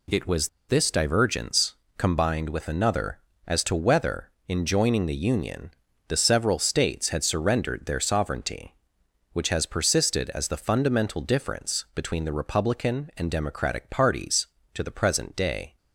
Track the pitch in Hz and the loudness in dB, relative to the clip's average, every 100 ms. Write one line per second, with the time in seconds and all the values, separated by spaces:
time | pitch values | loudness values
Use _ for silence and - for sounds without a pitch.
0 | - 98 - 85 - _ _ 151 - - | 0 -2 0 0 -2 _ _ 0 2 0
1 | 76 92 117 - 58 - - - _ - | 2 2 2 0 -2 0 0 -6 _ -2
2 | 95 80 80 80 78 80 - 80 113 - | 0 2 2 0 -2 -4 -4 2 2 2
3 | 52 - _ _ - 85 - 87 87 156 | -4 -8 _ _ -2 -2 0 2 4 4
4 | 69 50 - _ - 90 82 98 117 113 | 2 -6 -10 _ -4 -2 2 2 4 2
5 | 85 71 98 120 58 50 87 _ _ _ | 0 0 0 0 -2 -10 -14 _ _ _
6 | _ 78 - 117 113 85 - - 104 - | _ 0 4 4 4 2 2 2 0 0
7 | - 82 - 82 82 120 76 62 - 69 | -2 0 0 0 2 0 0 -6 -4 -2
8 | - 101 98 64 - - - _ _ _ | 0 0 0 -4 -6 -10 -14 _ _ _
9 | _ _ _ 85 78 82 - 82 - - | _ _ _ -4 0 0 0 -2 2 2
10 | - 78 64 - - 73 - 113 139 120 | 2 -2 -2 -4 -6 -4 0 2 2 2
11 | 107 85 69 135 - - - - - - | 0 -4 -2 -2 -2 -8 -6 -6 -6 -8
12 | - 85 78 73 - 107 104 120 120 127 | -4 -2 -2 -4 0 0 0 0 -2 -2
13 | 147 - 85 80 73 - 69 60 _ - | -6 -4 -2 0 -2 -2 -2 -2 _ 2
14 | 131 - - - - _ _ - - - | 2 2 -2 -2 -2 _ _ -8 -8 0
15 | 104 76 57 - 90 55 50 _ _ | 2 2 -4 -2 -2 -2 -8 _ _